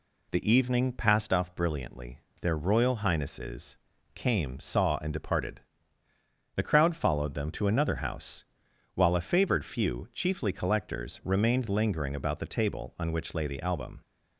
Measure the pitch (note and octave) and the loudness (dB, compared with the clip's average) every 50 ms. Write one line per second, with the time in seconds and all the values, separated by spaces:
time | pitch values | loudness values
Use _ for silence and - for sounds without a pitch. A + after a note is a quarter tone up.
0 | _ _ _ _ _ _ - F2 - G#2 A2+ B2+ B2+ B2 B2 B2 B2+ B2+ A#2+ - | _ _ _ _ _ _ -4 -2 2 4 4 4 4 2 0 0 0 0 -2 2
1 | - G#2+ G#2+ G#2+ - - F#2+ F2+ F2+ - - - F2 E2+ D#2 C#2+ B1 - - - | 4 4 4 4 4 2 2 2 2 -2 -2 -2 0 0 0 -2 -6 -8 -10 -10
2 | B1 B1 C2+ C#2+ _ _ _ _ - F2 D#2+ D#2 D2+ F#2 G#2 A2+ A#2+ B2+ B2+ G#2+ | -10 -10 -12 -16 _ _ _ _ -2 0 0 0 2 2 4 4 4 2 0 2
3 | G2+ G2 E2+ D2+ D2 C#2+ - - A#1+ A#1 A#1 A#1 - - - _ _ _ _ _ | 2 2 2 2 0 -2 -4 -6 -8 -8 -6 -6 -6 -8 -8 _ _ _ _ _
4 | _ _ _ - - B2+ A#2+ G2 D2 B1+ C2 D2 - - - A2 F#2+ E2 D2+ - | _ _ _ -4 -2 0 0 0 0 -2 -6 -6 -6 -2 0 2 2 2 0 0
5 | - D#2 C#2+ D2 - - E2+ D#2 B1+ A1 G1+ - _ _ _ _ _ _ _ _ | -2 -4 -4 -4 -2 0 0 0 0 -4 -10 -12 _ _ _ _ _ _ _ _
6 | _ _ _ _ _ _ _ _ _ _ _ - G2 - - D3+ D#3 F3 E3 - | _ _ _ _ _ _ _ _ _ _ _ -4 0 4 4 6 6 4 2 2
7 | - F#2+ D2+ D2 D2 D2+ D2+ D2+ D2 D#2 - - G#2 G2+ G#2 B2+ D3+ C#3 D#2+ C2 | 2 2 2 2 0 -2 -2 -4 -4 -4 -2 0 0 2 2 2 2 0 -2 -2
8 | - B1 G1+ G#1+ - - - - - _ _ _ _ _ _ _ _ _ _ - | -4 -6 -6 -6 -8 -8 -8 -10 -12 _ _ _ _ _ _ _ _ _ _ 2
9 | F#2 E2+ F2 F2 - - - F3+ G3 - G#2 D#2 D#2 - - B2 G#2+ E2 A#1+ A#1+ | 4 4 4 2 0 2 2 2 2 2 2 0 -2 -4 -2 0 0 2 0 -2
10 | D2 - _ - - F3 F#3+ - - G#2 F2+ - - F2+ G#2 G#2 - - - A#1 | -6 -10 _ -2 -2 -2 -2 0 -2 -2 -2 0 0 0 0 0 -2 -4 -6 -6
11 | A#1 - - - - F2+ F#2+ G2 G#2+ A#2 A#2+ C3 B2 G2+ G2 G#2 A2+ A2 F2+ E2 | -6 -8 -10 -8 -2 0 2 2 4 2 2 0 0 0 0 0 2 0 0 0
12 | D2 C2+ C#2+ C#2 C2+ D2+ D2 - E2 - - A#2 A2 G2+ - A1+ A#1 B1+ _ - | -2 -2 -4 -2 -2 -2 -2 -2 -6 -6 -2 -2 -2 -2 -2 -4 -10 -10 _ -4
13 | E2 E2 D#2+ E2 D#2 - - E2+ D#2 C#2+ C#2 - - F2+ F2+ D2 A#1+ G#1 G1+ G1+ | -2 0 0 -2 -4 -2 -4 -2 -2 -2 -4 -4 -2 -2 -2 -2 -4 -8 -10 -16
14 | - _ _ _ _ _ _ | -20 _ _ _ _ _ _